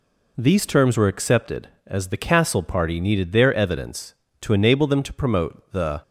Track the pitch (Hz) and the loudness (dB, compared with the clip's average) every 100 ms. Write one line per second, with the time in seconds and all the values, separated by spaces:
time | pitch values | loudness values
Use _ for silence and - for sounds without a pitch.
0 | _ _ _ - 123 202 - 147 131 113 | _ _ _ -2 2 2 2 2 2 2
1 | 101 - - 120 - 64 - _ _ 98 | 0 0 0 0 0 -10 -10 _ _ -8
2 | 92 101 - 170 160 104 80 90 82 85 | -6 -8 0 2 2 -2 -2 -4 -2 -2
3 | 95 104 87 110 131 107 98 76 58 - | -2 -2 0 2 2 2 -2 -2 -6 -14
4 | - _ _ _ - 101 110 135 151 139 | -16 _ _ _ -2 2 4 2 2 0
5 | 139 - 131 98 80 - _ 95 80 73 | -2 -6 -2 0 -2 -8 _ -4 -4 -6
6 | _ | _